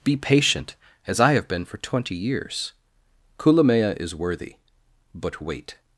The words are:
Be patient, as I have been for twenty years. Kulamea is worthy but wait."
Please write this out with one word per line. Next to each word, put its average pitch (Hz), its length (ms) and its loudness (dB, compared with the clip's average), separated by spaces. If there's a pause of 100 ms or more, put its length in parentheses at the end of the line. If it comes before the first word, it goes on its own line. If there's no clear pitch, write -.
Be 143 140 2
patient, - 580 0 (320)
as 95 120 -2
I 131 140 6
have 110 160 0
been 87 160 -4
for - 120 -14
twenty - 380 -6
years. 104 580 -6 (640)
Kulamea 120 640 4
is 82 140 -6
worthy 85 400 -6 (580)
but 85 280 -8
wait." - 380 -10 (180)